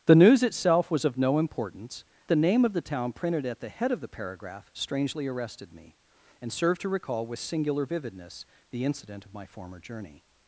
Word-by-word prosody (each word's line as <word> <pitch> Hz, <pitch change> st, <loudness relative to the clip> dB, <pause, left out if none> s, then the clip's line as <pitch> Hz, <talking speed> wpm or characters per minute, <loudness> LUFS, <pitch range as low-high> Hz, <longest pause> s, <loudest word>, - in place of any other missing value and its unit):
The 160 Hz, -, +12 dB
news 215 Hz, +10 st, +10 dB
itself 175 Hz, -8 st, +3 dB
was 155 Hz, -2 st, 0 dB
of 135 Hz, -4 st, 0 dB
no 130 Hz, +2 st, +2 dB
importance, 120 Hz, -, -5 dB, 0.2 s
the 170 Hz, -, +4 dB
name 185 Hz, +11 st, +4 dB
of 235 Hz, -, +2 dB
the 175 Hz, -4 st, -2 dB
town 125 Hz, -6 st, -4 dB
printed 165 Hz, +1 st, -3 dB
at 125 Hz, -1 st, -6 dB
the -, -, -10 dB
head 250 Hz, +3 st, -3 dB
of 250 Hz, -, -1 dB
the -, -, -10 dB
paragraph 90 Hz, -1 st, -12 dB
strangely 140 Hz, +1 st, -3 dB
arrested 120 Hz, -9 st, -8 dB
me, 80 Hz, -1 st, -23 dB, 0.4 s
and 120 Hz, -2 st, -8 dB
served 175 Hz, +1 st, +1 dB
to 195 Hz, -, -4 dB
recall 175 Hz, -12 st, -4 dB
with 120 Hz, +1 st, -9 dB
singular 150 Hz, -3 st, -2 dB
vividness 120 Hz, -, -9 dB, 0.3 s
the 125 Hz, +1 st, -5 dB
incident 105 Hz, -9 st, -6 dB
of 100 Hz, -, -25 dB
my 100 Hz, -2 st, -13 dB
former 90 Hz, -1 st, -16 dB
journey. 95 Hz, -5 st, -14 dB
140 Hz, 200 wpm, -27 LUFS, 110-170 Hz, 0.4 s, The